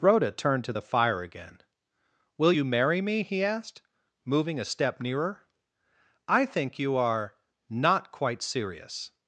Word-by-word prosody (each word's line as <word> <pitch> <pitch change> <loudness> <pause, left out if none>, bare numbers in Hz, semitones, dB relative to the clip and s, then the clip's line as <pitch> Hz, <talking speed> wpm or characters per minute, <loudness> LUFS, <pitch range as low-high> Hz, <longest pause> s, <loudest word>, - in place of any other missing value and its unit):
Rhoda 200 +5 +6
turned 135 -3 0
to 125 - -5
the 105 -3 -4
fire 115 -6 +2
again. 90 - -15 0.8
"Will 165 +3 +6
you 160 -5 +5
marry 130 +7 +3
me?" 210 +2 0
he 195 -1 -2
asked, 220 +1 -3 0.4
moving 150 +3 0
a - - -3
step 140 -5 -1
nearer. 145 +10 -3 0.8
"I 275 - +5
think 150 - -4
you 135 -1 0
are 115 -5 0 0.3
"not - - +3
quite - - -3
serious"." - - -5
145 Hz, 150 wpm, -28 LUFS, 125-190 Hz, 0.8 s, Rhoda